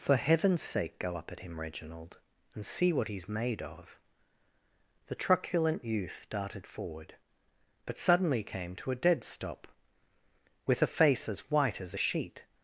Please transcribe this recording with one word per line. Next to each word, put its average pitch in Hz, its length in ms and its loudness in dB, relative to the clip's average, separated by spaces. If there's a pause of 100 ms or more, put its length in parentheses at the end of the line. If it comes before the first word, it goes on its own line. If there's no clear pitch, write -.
'For 139 140 6
heaven's 165 480 4
sake, - 340 -2
go 87 200 -2
up 82 140 -6
at - 120 -10
him, 87 180 -8
Reginald, 80 600 -10 (360)
and 107 100 -6
see 180 280 2
what 123 160 0
he's 101 180 -6
made 110 340 -2
of.' 80 380 -12 (1080)
"The - 100 -6
truculent 165 680 2
youth 107 460 -4
darted 98 360 -6
forward, 80 500 -10 (720)
but - 120 -4
suddenly 170 480 4
came 90 320 -6
to - 160 -4
a - 20 0
dead 156 300 2
stop, - 420 -8 (1000)
with 127 160 4
a 151 60 6
face 147 400 4
as - 240 -6
white 143 300 2
as 92 160 -6
a - 20 -4
sheet. - 480 -4 (200)